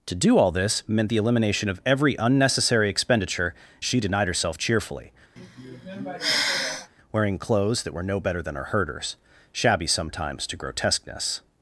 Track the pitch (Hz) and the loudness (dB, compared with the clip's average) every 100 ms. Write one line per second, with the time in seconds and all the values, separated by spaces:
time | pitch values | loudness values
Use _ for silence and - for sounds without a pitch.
0 | - 90 175 240 98 85 101 - - 110 | -6 2 4 6 6 4 0 -2 0 0
1 | 107 113 107 120 107 98 104 92 131 135 | 2 2 2 2 2 0 -2 -2 0 2
2 | 147 - 117 135 135 - 110 117 104 95 | 2 2 2 4 4 2 2 2 2 0
3 | - 120 92 - 87 - - _ - 127 | 2 2 2 -2 -4 -4 -20 _ -2 0
4 | 101 101 95 85 87 78 - 113 - 67 | 0 0 0 0 -2 -4 0 0 0 -12
5 | - _ - - - - 127 - 185 196 | -14 _ -20 -20 -20 -20 -18 -18 -16 -12
6 | 185 175 - - - - - - - _ | -10 -6 -2 0 0 -2 -4 -8 -14 _
7 | _ 110 104 92 - 107 101 120 - 76 | _ 0 0 0 2 2 2 0 -4 -6
8 | 92 98 95 87 76 69 67 107 80 - | -4 -2 -2 -2 -4 -6 -2 0 -2 -4
9 | - - _ - _ - 123 95 82 - | -10 -12 _ -20 _ 2 4 4 2 -2
10 | 82 - 76 67 - - 69 - 101 - | -2 -4 -6 -6 -10 -8 -8 -2 0 -2
11 | - - - - _ _ | -4 -8 -8 -8 _ _